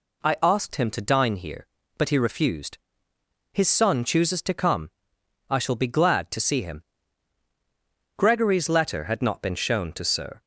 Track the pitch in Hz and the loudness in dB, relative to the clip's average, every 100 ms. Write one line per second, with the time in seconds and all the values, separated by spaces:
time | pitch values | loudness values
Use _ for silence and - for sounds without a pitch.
0 | _ _ 156 156 170 202 - - 117 - | _ _ -2 2 4 2 0 -2 -2 -2
1 | 101 135 123 98 87 - - _ _ - | 0 2 2 -2 -6 -10 -16 _ _ -6
2 | 151 143 117 - 147 78 - - _ _ | 0 2 0 0 0 0 -8 -14 _ _
3 | _ _ _ _ _ - 190 - 220 135 | _ _ _ _ _ 0 0 4 2 2
4 | 120 160 170 180 - 180 180 104 80 _ | 2 0 0 -2 -4 0 0 0 -4 _
5 | _ _ _ _ _ 135 - 117 127 143 | _ _ _ _ _ -2 0 -2 0 2
6 | 175 117 85 - - 143 85 78 _ _ | 2 2 -2 -6 -2 -2 -4 -10 _ _
7 | _ _ _ _ _ _ _ _ _ _ | _ _ _ _ _ _ _ _ _ _
8 | _ - 202 233 220 185 160 160 160 80 | _ 0 2 2 2 0 2 0 0 -4
9 | 76 113 117 - 98 90 - 113 85 - | -4 -2 0 0 -4 -4 -2 -2 -2 -6
10 | 85 - 73 - | -4 -4 -6 -14